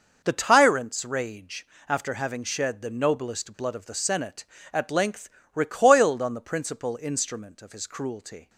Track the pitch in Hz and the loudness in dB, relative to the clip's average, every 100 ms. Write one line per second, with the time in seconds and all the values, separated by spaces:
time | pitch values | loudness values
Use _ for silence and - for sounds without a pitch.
0 | _ _ - - - 247 277 139 117 - | _ _ -4 -4 6 8 8 4 -4 -10
1 | 123 131 117 104 92 - - - - 139 | -4 -4 -4 -10 -14 -16 -16 -20 -4 -4
2 | - 117 135 123 120 - 135 107 117 117 | -2 -4 -4 -6 -6 -2 -2 -2 -8 0
3 | 143 143 123 113 - 110 127 117 92 110 | 2 2 -4 -8 -10 -6 -6 -6 -10 -6
4 | - 190 113 - - - - 160 - 160 | -2 -2 -4 -12 -20 -20 -4 -4 0 0
5 | 208 208 - _ _ 151 151 - 247 277 | 0 -4 -20 _ _ -4 -4 4 8 8
6 | 196 127 123 117 - 165 143 143 127 120 | 6 2 -2 -4 -6 -6 -6 -6 -6 -6
7 | 151 139 - 117 101 92 104 107 - - | -4 -4 -4 -8 -12 -20 -20 -14 -14 -8
8 | 135 110 - 87 80 | -8 -8 -14 -18 -18